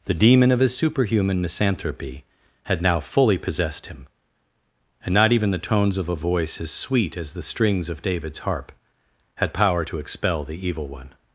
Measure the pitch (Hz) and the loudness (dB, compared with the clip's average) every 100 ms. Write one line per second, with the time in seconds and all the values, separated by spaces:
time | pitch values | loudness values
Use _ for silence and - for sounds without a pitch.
0 | - 82 110 127 127 123 127 - 160 147 | -2 4 6 6 6 4 2 0 -2 0
1 | 107 110 98 92 87 - 101 95 80 71 | 0 2 2 0 -2 0 0 0 -4 -6
2 | 69 67 _ _ _ _ - 90 90 82 | -10 -10 _ _ _ _ -4 0 2 0
3 | - - 123 92 - 80 82 - - 67 | 0 2 4 2 0 -2 -2 -4 -10 -16
4 | 64 _ _ _ _ _ _ _ _ _ | -18 _ _ _ _ _ _ _ _ _
5 | - 98 110 117 104 92 - 107 101 92 | 0 4 4 4 2 0 0 2 2 0
6 | 85 82 85 87 82 - 82 - - 131 | -2 -2 0 0 -2 -4 -4 -4 0 0
7 | 87 87 78 85 - - 107 95 82 80 | 0 -4 -8 -8 -8 0 2 2 -2 -4
8 | 98 87 76 - - 76 - - _ _ | -4 -4 -6 -6 -4 -4 -8 -20 _ _
9 | _ _ _ - 87 - 101 87 80 82 | _ _ _ -4 -4 2 2 2 -2 -6
10 | 76 - 98 80 71 82 92 78 71 67 | -6 -4 -2 -2 -4 -6 -4 -4 -6 -10
11 | 65 _ _ | -16 _ _